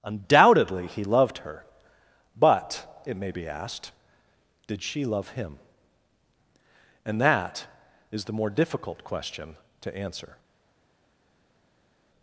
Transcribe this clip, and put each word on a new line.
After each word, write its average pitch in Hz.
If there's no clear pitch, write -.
Undoubtedly 107
he 104
loved 117
her, -
but, 117
it 120
may 95
be 87
asked, 78
did 98
she 147
love 101
him? 82
and 110
that 123
is 107
the 107
more 110
difficult -
question 80
to -
answer. 98